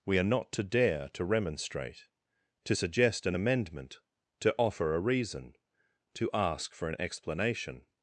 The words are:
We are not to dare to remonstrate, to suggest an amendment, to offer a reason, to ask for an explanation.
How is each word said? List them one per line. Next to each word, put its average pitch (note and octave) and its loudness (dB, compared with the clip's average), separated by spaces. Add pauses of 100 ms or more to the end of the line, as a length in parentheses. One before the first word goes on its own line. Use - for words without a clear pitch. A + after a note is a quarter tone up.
We G2 4
are F#2 4
not A2 0
to A2 -2
dare F#2 2
to - -4
remonstrate, E2 -4 (560)
to G#2+ 2
suggest G#2 2
an F2+ 0
amendment, F2+ -2 (420)
to G#2+ 4
offer F2+ 2
a E2+ 2
reason, G2+ -2 (600)
to - -2
ask F2 0
for E2 -4
an D#2+ -2
explanation. E2 -4 (160)